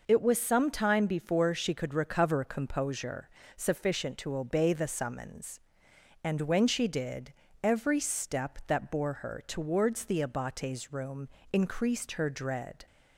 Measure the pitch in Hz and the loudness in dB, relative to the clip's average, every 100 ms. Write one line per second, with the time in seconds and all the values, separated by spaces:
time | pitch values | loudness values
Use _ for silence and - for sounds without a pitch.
0 | - 220 233 233 - 233 294 - 214 208 | 4 4 6 2 4 2 2 2 2 4
1 | 202 180 - 170 170 165 - 160 156 147 | 4 0 2 4 4 2 -2 -2 -2 -2
2 | 151 - 170 151 131 - 139 - 139 131 | 0 2 4 4 0 -4 -4 -2 -2 -4
3 | 123 - - - - - - 175 196 175 | -6 -8 -12 -20 -20 -4 -2 0 0 0
4 | 139 - 156 135 123 156 160 160 156 - | -4 -6 -4 -4 0 4 4 4 -2 -2
5 | 120 123 110 - - - _ _ _ - | -4 -4 -12 -14 -14 -16 _ _ _ -20
6 | _ - 160 156 151 175 240 - 233 143 | _ -6 -2 -2 2 4 4 4 0 0
7 | 123 131 127 - _ - 208 226 294 294 | -4 -8 -12 -20 _ -2 0 2 2 0
8 | - - - 135 135 - - 143 147 151 | 0 -4 -2 -2 -2 -8 -2 -2 0 -2
9 | 147 139 117 113 - - 151 180 220 226 | -2 -4 -8 -10 -8 -6 0 2 2 0
10 | - 175 139 139 127 - 135 127 - 139 | -2 -2 0 -2 -4 -4 -6 -6 -8 -6
11 | 135 135 135 - - 196 185 - 240 240 | -6 -8 -10 -14 -2 0 0 0 0 0
12 | - - 151 135 135 127 120 - - _ | -6 -2 -2 -2 -4 -4 -6 -14 -20 _
13 | _ | _